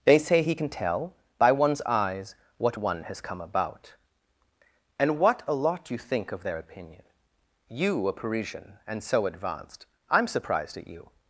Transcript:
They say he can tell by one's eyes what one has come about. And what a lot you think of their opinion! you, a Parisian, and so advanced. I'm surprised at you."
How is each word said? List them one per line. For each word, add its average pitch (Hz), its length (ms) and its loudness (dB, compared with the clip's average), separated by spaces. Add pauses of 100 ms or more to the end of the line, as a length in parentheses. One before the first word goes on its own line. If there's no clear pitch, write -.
They 143 120 10
say 165 240 4
he 160 140 0
can 156 160 -2
tell 104 460 -4 (240)
by 120 120 8
one's 143 340 2
eyes 98 520 -2 (200)
what 113 220 0
one 90 280 -2
has - 180 -10
come 92 180 -8
about. - 540 -4 (1040)
And 151 200 2
what 214 300 2
a 156 60 0
lot 156 360 -2
you 120 80 -4
think - 340 -4
of 98 100 -8
their 85 160 -4
opinion! 80 440 -16 (680)
you, 135 380 -2
a 95 60 2
Parisian, - 640 -6 (120)
and 107 160 -8
so 113 240 0
advanced. 87 600 -8 (240)
I'm 226 180 4
surprised 80 480 -4
at - 100 -12
you." - 240 -16 (200)